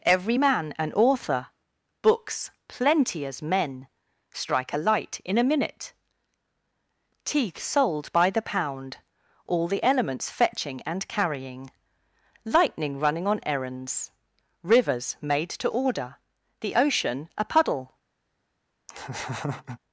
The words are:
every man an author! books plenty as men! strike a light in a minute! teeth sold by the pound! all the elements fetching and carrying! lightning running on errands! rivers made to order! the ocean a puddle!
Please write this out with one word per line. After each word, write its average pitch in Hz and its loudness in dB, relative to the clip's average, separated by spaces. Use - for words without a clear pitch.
every 185 4
man 220 2
an 156 -2
author! 208 2
books - 2
plenty 254 2
as 135 -8
men! 151 -2
strike - -2
a 160 -2
light 175 0
in 190 2
a 240 4
minute! 277 0
teeth 254 -2
sold 175 0
by 175 4
the 220 -2
pound! 135 -4
all 170 0
the 196 -2
elements 214 0
fetching - -2
and 175 -4
carrying! 135 -4
lightning 160 2
running 156 2
on 208 2
errands! 131 -4
rivers 170 2
made 147 -2
to - -4
order! 151 -2
the - -4
ocean 160 0
a - -2
puddle! 160 0